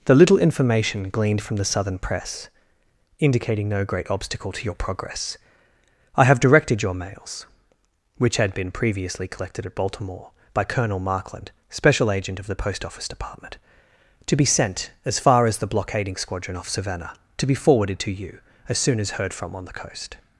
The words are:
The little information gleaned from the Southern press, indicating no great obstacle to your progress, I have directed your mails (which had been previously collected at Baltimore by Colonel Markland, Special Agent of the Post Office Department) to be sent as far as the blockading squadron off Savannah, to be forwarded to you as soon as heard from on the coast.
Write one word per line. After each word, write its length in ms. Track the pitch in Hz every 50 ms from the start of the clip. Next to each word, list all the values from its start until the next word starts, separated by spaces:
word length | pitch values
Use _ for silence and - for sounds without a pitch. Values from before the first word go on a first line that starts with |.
| _
The 100 | - 135
little 240 | 135 180 - 196 -
information 720 | 175 165 - - 135 120 113 110 110 - - 104 95 95
gleaned 320 | - 107 107 107 107 104 -
from 140 | - 113
the 80 | 101 98
Southern 340 | - - 107 98 98 95 92
press, 500 | - - 98 87 - - - - - - _ _ _ _ _ _ _ _ _ _ _ _ _ _
indicating 500 | 160 143 127 120 - - 110 104 101 104
no 160 | 104 98 98
great 240 | - - 90 85 -
obstacle 420 | 98 98 - - - - - 98
to 140 | - - -
your 80 | 98 87
progress, 640 | _ - - 92 - - - - - - - - - _ _ _ _ _ _ _ _ _ _ _ _ _ _ -
I 80 | - 127
have 160 | 127 139 120
directed 420 | - 127 139 156 - - 123 101
your 140 | 110 98 92
mails 500 | 92 87 92 101 - - - - - - _ _ _ _ _ _ _ _ _ _ _ _ _ _
(which 200 | - 123 117 -
had 180 | - 110 98 -
been 160 | 98 92 92
previously 560 | - - 123 113 101 98 92 90 - - 92
collected 360 | 92 - - 92 90 - - -
at 80 | 92 -
Baltimore 560 | - 95 98 - - 104 95 90 - - - _ _ _ _ _
by 100 | 104 98
Colonel 380 | - - 135 120 107 98 95
Markland, 500 | 95 95 95 95 - - - - - - _ _ _ _
Special 440 | - - - 151 135 - 127 107 98
Agent 260 | 98 90 - 95 95
of 80 | 98
the 80 | 107 95
Post 300 | - - 101 95 - -
Office 240 | - - - - -
Department) 480 | - - - - - - - - - - _ _ _ _ _ _ _ _ _ _ _ _ _
to 100 | - 165
be 80 | 143 143
sent 460 | - - - 131 98 92 - - - - _ _
as 160 | 135 - -
far 260 | - 143 127 120 120
as 120 | 113 107
the 100 | - 110
blockading 480 | 101 113 104 95 - - 110 101 95 92
squadron 400 | - - - 98 90 - - 90
off 140 | 87 - -
Savannah, 460 | - - 95 101 90 87 82 - - _ _ _ _ -
to 80 | -
be 80 | 131 135
forwarded 440 | - - 165 139 113 101 95 95 -
to 120 | - 107
you 280 | 95 95 98 - - - _ _ _ _ _
as 100 | - 120
soon 220 | - - 147 127 107
as 120 | 104 -
heard 220 | - - 98 92 -
from 220 | - - 87 92
on 80 | 95 92
the 100 | - -
coast. 440 | - - - - - - - - - _ _ _